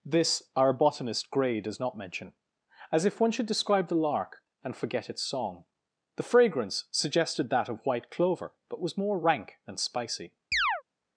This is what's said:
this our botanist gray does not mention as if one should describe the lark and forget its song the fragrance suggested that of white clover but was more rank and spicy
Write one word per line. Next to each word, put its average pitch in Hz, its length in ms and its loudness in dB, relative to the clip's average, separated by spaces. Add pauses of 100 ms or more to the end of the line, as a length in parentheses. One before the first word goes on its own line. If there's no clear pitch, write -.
this 156 520 0
our 135 180 6
botanist 127 560 0
gray 127 320 0
does 104 180 -6
not 127 180 -4
mention 92 360 -10 (580)
as 165 140 2
if - 160 0
one 226 80 4
should 226 160 0
describe 202 420 0
the - 60 -2
lark 147 500 0 (200)
and 127 120 -6
forget 117 360 -4
its - 100 -8
song 98 440 -6 (500)
the - 80 -6
fragrance 160 640 2
suggested 156 640 0
that 123 180 2
of 110 160 -8
white 123 240 -2
clover 175 460 0 (140)
but - 100 -8
was 175 160 -4
more 196 240 -2
rank 151 380 0 (100)
and 95 100 -12
spicy - 580 -6 (800)